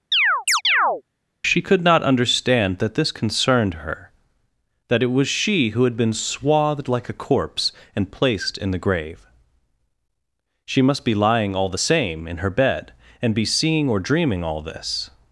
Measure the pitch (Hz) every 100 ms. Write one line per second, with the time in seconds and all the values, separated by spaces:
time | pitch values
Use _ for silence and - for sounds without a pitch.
0 | _ 1077 988 698 784 960 - - 320 -
1 | _ _ _ _ - 175 - 190 170 160
2 | - 127 120 - - 123 98 92 110 -
3 | 156 - 110 - - 127 101 80 78 -
4 | - _ _ _ _ _ _ _ _ 120
5 | 123 127 135 - - 196 113 110 127 117
6 | 113 110 - - 139 151 151 147 127 123
7 | - 101 - 120 78 - - - - -
8 | 95 - 135 101 - - 98 92 98 90
9 | 78 82 _ _ _ _ _ _ _ _
10 | _ _ _ _ _ _ - - 131 139
11 | 123 104 104 117 101 95 95 92 - 165
12 | 104 80 82 82 95 90 131 78 - -
13 | - - 120 107 104 - 160 160 143 101
14 | 87 156 160 92 82 78 78 - - -
15 | - _ _